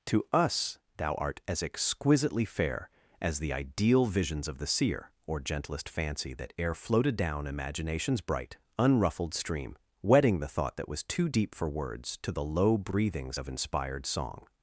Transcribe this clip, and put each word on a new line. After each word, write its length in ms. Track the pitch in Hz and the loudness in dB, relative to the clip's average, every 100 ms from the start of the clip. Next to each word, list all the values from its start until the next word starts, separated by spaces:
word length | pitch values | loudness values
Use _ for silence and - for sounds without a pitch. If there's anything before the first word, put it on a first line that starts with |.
| - | 2
To 180 | 107 - | 0 4
us 460 | 156 165 - - - _ - | 2 4 0 -4 -8 _ -6
thou 180 | 78 | -4
art 260 | - 71 - - | -2 -2 -4 -4
as 160 | 85 | -2
exquisitely 840 | 78 - - - 139 147 143 92 | -4 -2 -4 0 4 4 4 0
fair 440 | 110 - 78 60 - _ _ _ | -2 0 0 -2 -8 _ _ _
As 180 | 90 73 | -4 -2
the 140 | 78 | -2
ideal 540 | 67 69 82 107 127 120 | -4 -6 2 4 6 4
visions 400 | 95 80 76 71 | 2 0 -2 -4
of 100 | 65 | -6
the 100 | 73 | -4
seer, 440 | - 127 71 - _ | 0 0 -2 -8 _
Or 140 | - 78 | -6 -6
gentlest 480 | 67 76 71 73 - | -2 -4 -4 -8 -6
fancy 460 | - 78 71 69 | -4 -4 -4 -8
that 200 | 64 65 - | -8 -10 -4
e'er 160 | 85 | -4
floated 420 | 82 - 113 139 | -4 2 4 4
down 320 | 104 85 73 73 | 0 -2 -2 -4
Imagination's 760 | 71 69 78 80 80 - 120 | -4 -4 -4 -2 -2 0 -2
bright, 360 | - 69 62 - _ - | 0 -2 -4 -16 _ 2
unruffled 540 | 127 131 90 - 85 | 4 6 4 2 -4
stream, 440 | - - 78 62 - _ _ | -4 -4 -4 -6 -12 _ _
Wedding 380 | 95 135 135 90 | 6 6 8 2
the 80 | 71 | 0
thought 300 | - 67 - | -2 -2 -4
that 120 | - | -6
was 140 | 76 | -6
too 260 | - - 170 | -4 -2 2
deep 260 | 120 104 | 2 0
for 140 | - 80 | -2 -2
words 480 | 73 67 57 62 - | -2 -4 -6 -10 -8
To 80 | - | -6
the 120 | 76 | -4
low 340 | 76 80 104 113 | -2 2 4 4
breathings 640 | 95 95 107 71 65 67 | 2 0 0 -2 -6 -6
of 120 | 65 | -6
inspired 580 | 65 - 73 67 67 67 | -6 -4 -2 -2 -6 -4
song. 420 | - 62 50 - _ | -4 -4 -8 -18 _